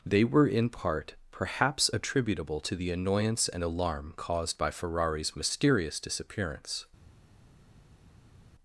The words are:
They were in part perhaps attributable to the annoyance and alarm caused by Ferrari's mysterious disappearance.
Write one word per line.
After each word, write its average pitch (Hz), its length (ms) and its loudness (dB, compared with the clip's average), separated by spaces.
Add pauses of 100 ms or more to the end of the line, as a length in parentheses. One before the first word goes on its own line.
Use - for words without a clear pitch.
They 104 180 6
were 139 240 6
in 113 220 2
part 78 440 -4 (160)
perhaps - 600 0
attributable 98 720 -2
to - 160 -4
the 90 140 -2
annoyance 98 580 0
and 87 160 -4
alarm 82 500 -2
caused 85 420 -4
by 78 140 0
Ferrari's 82 640 -2
mysterious 87 640 0
disappearance. - 880 -6 (1800)